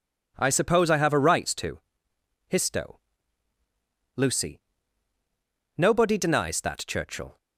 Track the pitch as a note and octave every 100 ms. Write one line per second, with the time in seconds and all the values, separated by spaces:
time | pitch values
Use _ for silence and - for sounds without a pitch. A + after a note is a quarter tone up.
0 | _ _ _ - C3 - - F3 E3+ D#3
1 | D3+ C#3+ C#3+ D#3+ - - E2 B1+ _ _
2 | _ _ _ _ _ F#3 - F#2+ - -
3 | _ _ _ _ _ _ _ _ _ _
4 | _ - C3 - E2 C#2 _ _ _ _
5 | _ _ _ _ _ _ _ - F3+ A3+
6 | A3 G#3+ E3+ C#3 E2 - E2 C#2+ - F#2
7 | D2+ - C2 _ _